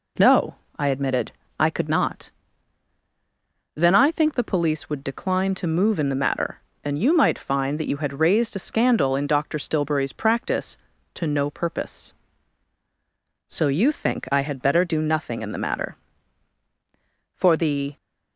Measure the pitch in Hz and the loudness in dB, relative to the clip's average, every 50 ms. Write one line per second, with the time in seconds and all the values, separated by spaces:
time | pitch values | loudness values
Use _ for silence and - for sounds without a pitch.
0 | _ _ _ - 185 247 277 202 - - - _ _ _ _ - 147 143 135 139 | _ _ _ 4 6 6 6 4 2 -2 -10 _ _ _ _ -2 0 0 0 0
1 | 139 135 127 127 110 - - _ _ _ _ - 143 165 - - 160 151 156 175 | 0 0 0 0 -2 -2 -8 _ _ _ _ 0 0 0 2 -2 -2 0 0 0
2 | 165 - - _ - - _ _ _ _ _ _ _ _ _ _ _ _ _ _ | 0 -2 -4 _ -18 -20 _ _ _ _ _ _ _ _ _ _ _ _ _ _
3 | _ _ _ _ _ _ _ _ _ _ _ _ _ _ _ 147 165 175 180 208 | _ _ _ _ _ _ _ _ _ _ _ _ _ _ _ 2 2 4 6 4
4 | 254 311 - - 311 302 - - 226 - - 175 170 160 156 - - _ 151 139 | 4 2 2 2 0 0 2 -2 -2 0 0 0 2 0 0 -2 -4 _ -6 -6
5 | 143 139 - - - 185 185 185 190 190 190 - - 165 160 170 196 220 208 165 | -6 -8 -10 -6 -4 -2 0 0 0 0 -2 -2 -2 0 0 2 2 2 2 0
6 | 143 139 135 135 139 101 - - - - - _ _ _ _ _ _ 147 143 147 | 0 0 0 0 0 -2 0 -2 -4 -6 -6 _ _ _ _ _ _ -4 -2 0
7 | 190 269 349 320 226 175 143 - - - 139 139 135 135 147 156 160 - 143 143 | 0 2 4 4 4 2 0 -2 -4 -2 -2 -2 0 -2 -2 -4 -2 -4 -4 -4
8 | 156 135 139 135 156 170 196 226 233 - - 190 - - - 220 233 254 247 202 | -4 -6 -2 0 2 2 2 2 0 -2 -6 -10 -10 -4 -2 0 2 2 2 2
9 | 147 135 135 139 143 139 156 143 143 _ - 147 - - - 147 147 - 151 139 | 2 0 0 0 0 0 0 0 0 _ -6 -6 -4 -2 -2 -2 0 0 0 -2
10 | 135 139 - - - 220 226 233 - - 135 - - - - _ _ _ _ _ | -2 -2 -6 -2 0 0 0 0 0 -2 -2 -2 -2 -8 -16 _ _ _ _ _
11 | _ _ _ - 170 151 147 143 143 147 _ - - 165 _ - - - - - | _ _ _ -6 -4 -2 0 0 -2 -2 _ -4 -4 -4 _ -4 -6 -6 -10 -16
12 | - - - _ _ _ _ _ _ _ _ _ _ _ _ _ _ _ _ _ | -16 -16 -18 _ _ _ _ _ _ _ _ _ _ _ _ _ _ _ _ _
13 | _ _ _ _ _ _ _ _ _ _ - - 156 143 139 160 220 294 302 - | _ _ _ _ _ _ _ _ _ _ -2 0 0 0 2 2 2 0 0 -2
14 | - 127 - - - - 143 139 139 147 139 131 - 135 143 175 185 170 160 156 | -4 -4 -4 -4 -4 -2 -2 -2 0 -2 -6 -2 -2 2 2 2 2 2 0 0
15 | 156 156 160 156 - - 117 117 110 104 95 - - 73 64 - - - - _ | 0 0 0 -2 -2 -6 -6 -6 -4 -6 -4 -4 -2 -2 -2 -4 -4 -8 -8 _
16 | _ _ _ _ _ _ _ _ _ _ _ _ _ _ _ _ _ _ _ _ | _ _ _ _ _ _ _ _ _ _ _ _ _ _ _ _ _ _ _ _
17 | _ _ _ _ _ _ _ _ - 180 165 156 165 151 143 143 139 143 143 _ | _ _ _ _ _ _ _ _ 2 2 2 2 0 -2 0 -2 -4 -6 -8 _
18 | _ _ _ _ _ _ _ | _ _ _ _ _ _ _